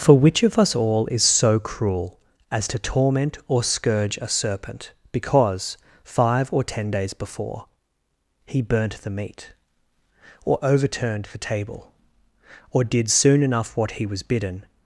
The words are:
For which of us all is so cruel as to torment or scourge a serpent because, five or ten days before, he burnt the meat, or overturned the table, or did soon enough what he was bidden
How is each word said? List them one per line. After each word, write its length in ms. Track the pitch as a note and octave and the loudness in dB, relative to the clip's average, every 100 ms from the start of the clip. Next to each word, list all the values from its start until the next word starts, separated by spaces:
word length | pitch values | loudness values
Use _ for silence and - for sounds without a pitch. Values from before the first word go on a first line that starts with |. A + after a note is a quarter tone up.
For 160 | - C#3 | 8 8
which 240 | D3+ - | 8 4
of 160 | A3+ - | 2 4
us 180 | G3+ | 2
all 300 | A#2+ A2+ A2 A2+ | 2 0 0 0
is 120 | A#2 | 0
so 360 | - - A#2 A2 | 2 4 4 2
cruel 580 | - - G#2+ F#2 F2 - _ _ _ | -2 -4 -2 -2 -6 -12 _ _ _
as 180 | A#2 - | -6 -4
to 100 | A#2+ | -6
torment 580 | - C3 C3+ C3+ D3 - - | -2 0 2 2 -2 -6 -2
or 160 | B2+ | 0
scourge 540 | A#2 - B2 G#2+ G#2 - | 0 -2 0 0 0 -4
a 100 | A#2+ | -6
serpent 680 | - A2+ G2 - - - _ _ | -4 -4 -6 -10 -16 -18 _ _
because, 640 | B2 - C#3+ A2 F#2 - - _ _ | -6 2 2 4 -2 -8 -12 _ _
five 480 | - - A#2 B2 C3+ | -6 2 2 2 0
or 120 | C#3 | -2
ten 260 | - - G#2+ | -4 -6 -4
days 240 | G2+ G2 | -4 -4
before, 540 | - G#2 - G#2+ A2 - _ _ _ _ _ _ _ - | -8 -12 -8 -10 -10 -14 _ _ _ _ _ _ _ -6
he 160 | C3+ | -4
burnt 400 | A2+ A2+ G#2+ - | 0 0 0 -6
the 80 | G#2+ | -8
meat, 400 | G2 G#2 - - _ _ _ _ _ _ _ - - | -8 -8 -12 -20 _ _ _ _ _ _ _ -20 -10
or 140 | - C#3+ | -4 -2
overturned 600 | C3+ C#3 C#3 - A#2+ G#2+ | 2 2 0 -2 -4 -4
the 120 | G2+ - | -8 -12
table, 560 | - G#2+ G#2 - - _ _ _ _ _ _ - - | -6 -6 -6 -12 -18 _ _ _ _ _ _ -20 -4
or 120 | C3 | -2
did 280 | A#2 A#2+ A2+ | 0 0 0
soon 320 | - C#3 C#3+ | 4 4 4
enough 340 | C#3 A#2 - - | 2 0 -2 -4
what 140 | A2 | -4
he 160 | - G#2 | -4 -6
was 160 | G2 | -6
bidden 420 | - A#2+ G2 F#2 - _ | -4 -4 -4 -10 -16 _